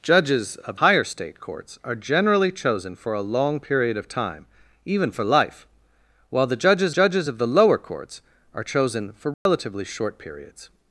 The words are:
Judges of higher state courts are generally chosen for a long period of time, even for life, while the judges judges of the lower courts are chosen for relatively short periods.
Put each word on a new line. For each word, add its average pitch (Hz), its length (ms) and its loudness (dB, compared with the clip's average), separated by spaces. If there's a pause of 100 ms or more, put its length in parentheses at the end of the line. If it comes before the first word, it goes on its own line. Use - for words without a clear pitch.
Judges 143 520 2 (100)
of 98 140 -10
higher 170 240 4
state - 360 -10
courts - 440 -12
are 120 100 -6
generally 190 560 2
chosen 98 460 -2
for - 160 -6
a 104 80 -2
long 135 400 0
period 120 380 0
of 98 100 -10
time, 85 380 -6 (400)
even 185 260 0
for 107 140 -4
life, 127 400 2 (640)
while 131 160 2
the 123 100 -2
judges 180 380 2
judges 180 380 2
of 123 100 -6
the 117 100 0
lower 170 300 6
courts - 460 -12 (320)
are 107 80 -6
chosen 117 500 -2
for - 180 -6
relatively 117 540 -2
short - 320 -6
periods. 73 540 -16 (200)